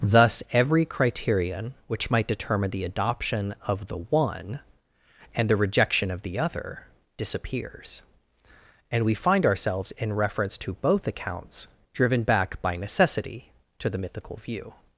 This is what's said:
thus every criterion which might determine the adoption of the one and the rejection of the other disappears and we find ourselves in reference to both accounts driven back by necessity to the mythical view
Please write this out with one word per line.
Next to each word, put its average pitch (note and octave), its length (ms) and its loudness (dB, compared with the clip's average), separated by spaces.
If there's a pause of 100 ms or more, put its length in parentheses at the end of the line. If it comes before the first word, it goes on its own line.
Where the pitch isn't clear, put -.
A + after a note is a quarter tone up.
thus A#2 400 6 (100)
every D3 320 4
criterion A2 920 0 (120)
which - 220 -4
might A#2 180 2
determine G2+ 440 0
the F#2+ 120 -4
adoption G2+ 680 -2 (140)
of G2+ 200 -2
the G2 100 -8
one A2+ 640 -2 (720)
and A#2 120 0
the G#2+ 80 4
rejection G2+ 540 2
of F2+ 140 -6
the F2+ 160 -6
other - 480 -6 (300)
disappears - 840 -6 (920)
and A#2 140 0
we A2 80 2
find F#3 320 2
ourselves G2 460 0
in G#2+ 220 -4
reference G#2 440 -2
to - 160 -6
both F3+ 340 0
accounts - 600 -8 (260)
driven B2 300 2
back G#2+ 400 0
by F2+ 120 0
necessity G2 760 0 (260)
to A2 140 -4
the G2+ 80 -4
mythical F#2+ 400 -8
view A2 380 -10 (240)